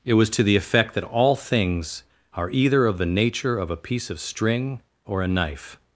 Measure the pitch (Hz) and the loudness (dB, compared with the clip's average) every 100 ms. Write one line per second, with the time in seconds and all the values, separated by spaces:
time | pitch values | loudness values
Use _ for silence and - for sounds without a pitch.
0 | 127 110 110 - 101 101 - 120 110 - | 4 4 4 4 4 4 4 2 2 -4
1 | - 117 131 135 - 120 92 87 80 - | -4 2 2 2 0 0 0 -2 -4 -12
2 | _ _ _ - 87 131 131 139 117 90 | _ _ _ -8 -4 0 2 4 2 0
3 | 87 92 117 - 131 117 85 82 - 123 | 0 2 0 0 -4 -4 -4 -8 -6 -6
4 | - 85 - - 110 120 131 127 _ _ | -6 -10 -10 -2 0 0 -4 -8 _ _
5 | - 95 92 90 80 73 - - _ | -6 -2 0 0 0 -4 -16 -20 _